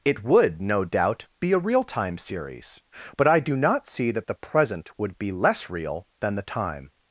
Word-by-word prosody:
It 140 -7 +1
would, 80 -8 +5
no 100 0 0
doubt, 85 - 0
be 175 +2 +1
a 190 - +5
real 235 +8 +2
time 90 - -4
series, 65 -6 -8 0.4
but 140 - +5
I 160 +2 +7
do 145 -1 -2
not 270 - +2
see 125 -2 -2
that 115 -1 -3
the - - -4
present 110 - 0
would 100 -4 -6
be 100 -2 -4
less 95 - +2
real 85 -2 -7
than 105 -1 -1
the 100 0 -6
time. 70 -7 -5
105 Hz, 205 wpm, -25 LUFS, 90-150 Hz, 0.4 s, I